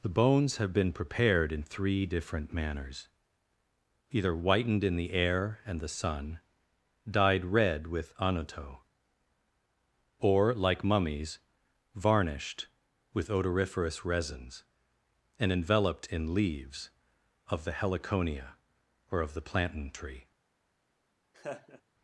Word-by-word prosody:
The -, -, -2 dB
bones 135 Hz, +7 st, +5 dB
have 100 Hz, -5 st, -1 dB
been 95 Hz, -3 st, +3 dB
prepared 95 Hz, -10 st, +2 dB
in 80 Hz, -1 st, -4 dB
three 95 Hz, +5 st, -1 dB
different 85 Hz, -3 st, -5 dB
manners, 75 Hz, -5 st, -6 dB, 1.0 s
either 95 Hz, -4 st, +1 dB
whitened 100 Hz, +5 st, +2 dB
in 95 Hz, -3 st, +2 dB
the 85 Hz, +1 st, -3 dB
air 90 Hz, +4 st, +1 dB
and 90 Hz, -6 st, -6 dB
the 80 Hz, -1 st, -6 dB
sun, 75 Hz, +1 st, -5 dB, 0.7 s
dyed 95 Hz, -3 st, +4 dB
red 90 Hz, -6 st, +3 dB
with 80 Hz, -1 st, -6 dB
anoto, 95 Hz, -5 st, -3 dB, 1.4 s
or, 100 Hz, +5 st, +4 dB
like 95 Hz, -3 st, +1 dB
mummies, 80 Hz, -7 st, 0 dB, 0.6 s
varnished 100 Hz, -8 st, +1 dB, 0.5 s
with -, -, -3 dB
odoriferous 95 Hz, -3 st, -1 dB
resins, 75 Hz, -8 st, -4 dB, 0.7 s
and 95 Hz, -, +2 dB
enveloped 90 Hz, +1 st, +2 dB
in 80 Hz, -1 st, -4 dB
leaves 75 Hz, -9 st, -2 dB, 0.6 s
of -, -, -2 dB
the -, -, -4 dB
heliconia 85 Hz, -8 st, -2 dB, 0.6 s
or -, -, 0 dB
of 75 Hz, -1 st, -6 dB
the 80 Hz, -, -6 dB
plantain 75 Hz, -2 st, -3 dB
tree. 65 Hz, -2 st, -13 dB
90 Hz, 110 wpm, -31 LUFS, 80-100 Hz, 1.4 s, bones